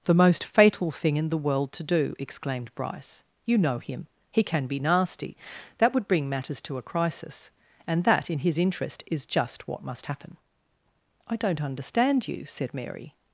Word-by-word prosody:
"The 175 - +5
most 180 0 +7
fatal 210 -6 +6
thing 150 +1 0
in 155 +1 0
the 165 - 0
world 140 -2 0
to 170 - -6
do!" 155 -2 +1
exclaimed 130 -3 -6
Bryce. - - -8 0.2
"You 235 0 +3
know 145 - +2
him 140 +6 -9 0.2
he 225 - +4
can 160 -8 -1
be 140 +2 -4
nasty. 175 +5 +1 0.4
That 230 +3 +5
would 260 -6 0
bring 160 -8 +2
matters 135 0 -4
to 135 - -6
a - - -6
crisis. 170 +4 -4 0.3
And 165 +1 0
that, - - +4
in 160 -4 -2
his 165 +2 0
interest, 180 +1 -1
is 155 -5 -3
just - - -2
what - - -7
must - - -9
happen." - - -9 0.9
"I 230 - -2
don't 200 -9 -1
understand 235 - +1
you," - - -7
said - - -5
Mary. - - -9
165 Hz, 185 wpm, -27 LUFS, 140-180 Hz, 0.9 s, most